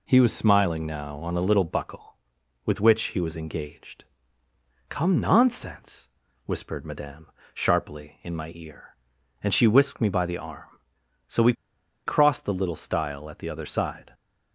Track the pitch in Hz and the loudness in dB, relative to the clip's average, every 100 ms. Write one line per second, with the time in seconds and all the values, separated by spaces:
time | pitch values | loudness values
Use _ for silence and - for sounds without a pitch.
0 | _ 127 123 - 110 101 95 80 78 76 | _ 4 6 4 4 4 4 -2 -4 -6
1 | 73 73 82 87 92 104 85 80 - - | -8 -8 -4 -2 2 2 2 -4 -6 -16
2 | - _ _ _ _ _ - 98 110 107 | -18 _ _ _ _ _ -4 2 4 4
3 | - 95 82 80 80 80 73 - - - | 0 -4 -4 -4 -6 -6 -6 -12 -20 -20
4 | _ _ _ _ _ _ _ _ _ - | _ _ _ _ _ _ _ _ _ -4
5 | 170 156 90 185 254 - - - - - | 0 2 4 4 4 2 -4 -10 -16 -18
6 | - _ _ _ - 87 - 76 76 73 | -18 _ _ _ -6 -6 -4 -8 -8 -10
7 | 71 73 78 _ - - - 87 - 76 | -10 -12 -20 _ -20 -4 2 2 0 -14
8 | 76 _ 87 82 80 82 80 73 - _ | -14 _ -8 -6 -8 -12 -14 -16 -20 _
9 | _ _ _ _ 104 - 113 117 139 - | _ _ _ _ -2 2 6 6 4 0
10 | 107 95 87 85 80 76 - _ _ _ | 0 0 -2 -4 -8 -12 -16 _ _ _
11 | _ _ _ - 117 117 _ _ _ _ | _ _ _ 2 2 2 _ _ _ _
12 | - - 147 135 - 92 92 80 - 85 | -4 2 4 2 -4 -2 -2 -4 -4 -2
13 | 76 71 76 78 82 78 76 - 85 104 | -2 -6 -10 -8 -8 -6 -4 -4 -4 -6
14 | - _ _ _ _ | -20 _ _ _ _